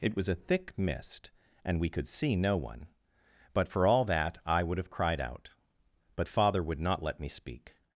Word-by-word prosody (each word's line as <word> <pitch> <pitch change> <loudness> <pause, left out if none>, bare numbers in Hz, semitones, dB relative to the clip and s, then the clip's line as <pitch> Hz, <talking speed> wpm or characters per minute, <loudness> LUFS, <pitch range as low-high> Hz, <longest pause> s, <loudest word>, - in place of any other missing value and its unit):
It 110 -2 0
was 95 0 0
a 95 - +2
thick 185 - -2
mist, 95 -3 -4 0.3
and 90 -2 0
we 85 - +1
could 85 - -5
see 145 -7 +3
no 100 +2 +3
one; 60 -7 -8 0.7
but - - +2
for 95 -1 +2
all 125 +5 +7
that, 85 +1 0
I 85 +1 +3
would 90 +2 -2
have 90 -1 -4
cried 85 -2 0
out, - - -9 0.6
but - - -2
father 100 -3 +3
would 80 -2 -4
not 90 +3 0
let - - -4
me - - -7
speak. - - -9
90 Hz, 205 wpm, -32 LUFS, 85-100 Hz, 0.7 s, all